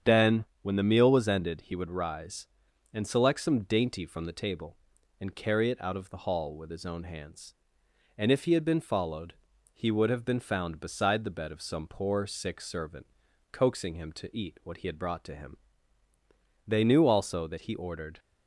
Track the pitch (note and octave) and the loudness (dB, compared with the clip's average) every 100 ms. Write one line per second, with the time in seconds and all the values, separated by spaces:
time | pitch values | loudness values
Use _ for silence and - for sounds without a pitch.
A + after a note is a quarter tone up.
0 | - A2+ A2 A2+ - _ G2 G2 G2+ A2+ | 6 6 6 4 -2 _ -2 2 4 8
1 | B2 C3+ G#2+ G2 F2 D#2+ - F2+ F2 F2+ | 8 6 4 0 -2 -6 -8 -6 -6 -4
2 | E2 D#2 E2 - - _ _ _ _ A2 | -4 -6 -10 -14 -16 _ _ _ _ -6
3 | G#2 A#2+ B2+ C#3+ - C3 G2 A2 A#2+ - | 0 4 4 2 0 0 2 2 2 -4
4 | D#2+ E2 E2 - G#2 F2 D#2+ _ _ _ | -10 -8 -8 -6 -6 -6 -10 _ _ _
5 | _ _ F#2+ - A2 G#2+ A2+ B2+ F2+ F#2+ | _ _ -12 -6 -2 2 2 -2 -6 -6
6 | F#2+ - - F2 D2+ D2+ D#2+ E2 F2+ E2+ | -8 -10 -4 -2 -4 -10 -12 -10 -8 -8
7 | E2+ D#2+ D2+ - - _ _ _ _ _ | -8 -12 -14 -18 -20 _ _ _ _ _
8 | _ - G#2+ C#3 - E3 D#3 E3 - G2+ | _ -2 2 2 4 2 2 -2 0 -2
9 | E2+ D#2 E2+ - _ _ _ _ A#2 G#2+ | 0 -6 -12 -18 _ _ _ _ 0 2
10 | A2 A#2+ A#2+ B2 - G2 F2 D#2+ - - | 2 2 -2 -4 -2 -4 -4 -8 -12 0
11 | G2+ A2 G#2+ E2+ D#2 D#2 - E2 D#2+ - | 0 2 -2 -6 -10 -10 -8 -8 -8 -4
12 | G2 G2+ G2 - F#2+ E2 - F2 D#2 C#2+ | 0 0 -2 -6 -8 -8 -8 -8 -8 -10
13 | - _ _ _ _ - B2+ - F#2 E2 | -18 _ _ _ _ 2 2 2 -8 -8
14 | D#2+ - - A2+ F2+ - - - F#2 D2+ | -10 -12 -10 -8 -8 -10 -14 -8 -8 -6
15 | F2 E2 - D2 C2+ - _ _ _ _ | -6 -6 -10 -14 -14 -18 _ _ _ _
16 | _ _ _ _ _ _ - G#2+ A2+ C#3+ | _ _ _ _ _ _ 0 4 6 8
17 | D3+ G#2 - F2+ D#2+ E2 - A2 F2+ E2 | 8 6 2 -6 -4 -8 -8 -8 -6 -8
18 | D#2 D#2+ _ _ | -12 -14 _ _